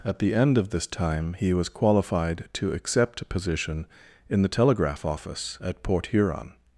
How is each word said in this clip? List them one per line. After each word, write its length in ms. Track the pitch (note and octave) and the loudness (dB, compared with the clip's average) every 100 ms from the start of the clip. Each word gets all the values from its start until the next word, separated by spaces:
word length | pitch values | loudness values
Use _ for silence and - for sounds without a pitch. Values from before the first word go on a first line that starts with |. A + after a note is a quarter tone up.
At 140 | - F#2+ | -6 0
the 160 | G2+ | 2
end 240 | A2 C#3+ B2 | 4 4 4
of 120 | G2 | 2
this 180 | F2 - | -4 -4
time 480 | - E2 D#2 E2 | -2 0 0 -2
he 200 | F2+ F#2+ | -2 2
was 140 | F2+ E2+ | 2 0
qualified 800 | - G#2+ G#2 - F2+ E2 E2 - | 0 4 4 2 -2 -2 -4 -8
to 180 | - G2 | -6 -4
accept 500 | - - B2 A#2+ - | -4 -2 0 0 -2
a 40 | |
position 600 | - F#2+ F2+ D#2+ - D#2 E2+ - - _ - | -6 -4 -2 -4 -4 -6 -8 -16 -20 _ -2
in 140 | G2+ | 2
the 120 | G2 | 2
telegraph 480 | - B2+ A#2+ D2+ D2 | 4 2 4 0 -2
office 520 | D#2+ D2+ - - - - | -4 -6 -8 -10 -10 -8
at 220 | F#2 - | -8 -6
Port 240 | - F2+ - | -2 -2 2
Huron. 460 | G#2+ G2+ D2+ - - _ | 2 2 -2 -12 -20 _